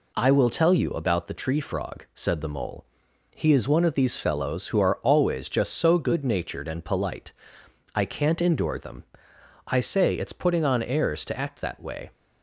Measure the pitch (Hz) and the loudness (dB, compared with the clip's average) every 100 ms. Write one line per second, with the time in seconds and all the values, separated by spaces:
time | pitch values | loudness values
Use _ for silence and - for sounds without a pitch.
0 | _ - 123 139 123 - 165 175 80 - | _ 0 4 6 4 4 4 4 2 0
1 | 85 87 - - - 147 - 78 - - | 0 0 0 -6 -2 -2 -2 -6 -6 -10
2 | - - - 82 76 71 57 50 _ _ | -16 -4 -2 -2 -2 -4 -6 -10 _ _
3 | _ _ _ - 156 139 117 156 170 143 | _ _ _ -2 4 4 4 4 4 2
4 | 131 - - 73 71 85 - 107 95 - | 0 0 -2 0 -2 -4 -2 2 2 2
5 | 120 151 104 67 - 110 101 - 165 175 | 2 2 2 -2 -4 -2 0 2 2 2
6 | - 165 139 98 85 71 73 82 - 95 | 0 0 0 -2 -2 -8 -6 -8 -2 -2
7 | 95 - - _ - - - _ _ - | -2 -6 -14 _ -20 -20 -20 _ _ -4
8 | 101 - 147 170 175 135 82 67 65 62 | -4 -2 -2 0 0 0 -2 -4 -10 -14
9 | - - _ - - - - 131 - 196 | -18 -20 _ -20 -20 -20 -2 0 0 2
10 | 156 90 101 - 180 170 151 123 - 147 | 2 0 -4 -2 -2 0 0 0 0 -2
11 | 110 76 - - 143 - 67 - 78 50 | -2 -2 -6 -6 -6 -6 -8 -6 -10 -10
12 | - _ _ _ | -12 _ _ _